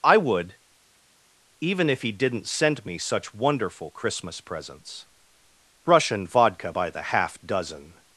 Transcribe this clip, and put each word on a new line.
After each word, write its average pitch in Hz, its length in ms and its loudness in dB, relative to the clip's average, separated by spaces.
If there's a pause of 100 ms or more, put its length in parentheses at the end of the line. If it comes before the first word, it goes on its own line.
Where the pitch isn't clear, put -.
I 165 140 8
would, 95 380 0 (1040)
even 175 300 0
if 127 100 0
he 113 120 -4
didn't 120 340 -2
send 147 400 0
me 90 100 -8
such - 380 -4
wonderful 110 560 -2
Christmas - 500 -8
presents: - 680 -14 (800)
Russian 120 400 4
vodka 104 440 2
by 87 220 -2
the 78 240 -6
half 92 320 0
dozen!" 80 480 -6 (240)